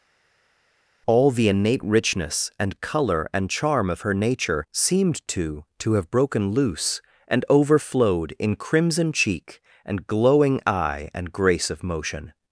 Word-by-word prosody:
All 125 +5 +5
the 120 -4 +2
innate 105 +6 +1
richness 110 +2 +1
and - - -4
color - - -1
and 95 -1 -3
charm 145 - 0
of 85 - -7
her 100 -3 -1
nature 115 +6 -1
seemed 185 -4 +2
to 75 -6 -5 0.2
to 110 -1 0
have 95 -5 -2
broken 115 -6 +1
loose 110 - 0 0.3
and 120 +2 0
overflowed 130 - +3
in 105 -1 -1
crimson 160 - +1
cheek 95 - -1 0.2
and 100 0 -6
glowing 130 +4 +4
eye 75 +2 -2
and 90 -2 -9
grace 95 -4 +1
of - - -9
motion. 80 -6 -6
110 Hz, 140 wpm, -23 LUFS, 95-135 Hz, 0.3 s, All